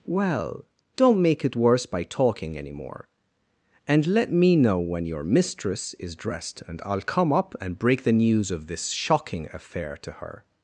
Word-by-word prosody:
"Well, 190 +2 -3 0.3
don't 250 -7 +5
make 160 -3 +2
it 135 - -1
worse 120 +1 +3
by 90 -6 -5
talking 80 -2 -1
any 70 -1 -11
more. 75 +1 -13 0.8
And 150 +1 +3
let 220 +4 +1
me 175 0 +5
know 115 - +4
when 85 -1 -4
your 80 -3 -7
mistress - - -1
is 85 -3 -11
dressed, - - -8
and 85 -1 -11
I'll 100 0 -4
come 180 -5 +1
up 190 +3 0
and 90 -2 -8
break 125 +2 +1
the 115 - +3
news 110 -3 +3
of 80 -4 -6
this 85 0 -5
shocking - - -1
affair - - -10
to - - -11
her." - - -15
115 Hz, 180 wpm, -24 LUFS, -, 0.8 s, don't